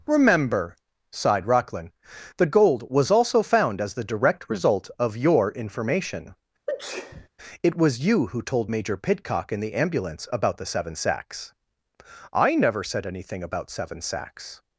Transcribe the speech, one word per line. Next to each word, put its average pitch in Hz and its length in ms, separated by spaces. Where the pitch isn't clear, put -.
"Remember," 156 680
sighed 101 340
Rocklin, 104 460
"the 180 100
gold 151 420
was 135 220
also 226 320
found 139 360
as 104 140
the 120 100
direct 117 460
result 110 480
of 117 180
your 120 360
information. 117 840
It 170 140
was 147 240
you 170 260
who 117 160
told 113 280
Major 110 280
Pidcock - 560
in 104 80
the 107 140
ambulance 110 580
about 104 240
the 95 100
seven 82 300
sacks." - 560
"I 233 240
never 113 260
said 101 240
anything 92 380
about 85 260
seven 82 300
sacks." - 640